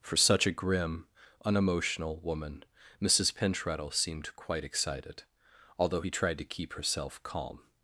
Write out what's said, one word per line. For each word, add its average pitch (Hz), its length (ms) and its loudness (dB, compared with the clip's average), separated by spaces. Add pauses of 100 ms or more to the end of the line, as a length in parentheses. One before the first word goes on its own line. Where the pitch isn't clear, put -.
For - 160 -2
such - 300 6
a 95 40 4
grim, 85 560 0 (380)
unemotional 87 720 2
woman, 78 480 -6 (340)
Missus 98 320 4
Pentreddle 78 640 -2
seemed - 420 -4
quite 78 300 -4
excited, - 580 -4 (540)
although 85 240 2
he 90 100 -2
tried 85 280 0
to 78 60 -6
keep - 300 -8
herself - 480 -4
calm. - 380 -6 (240)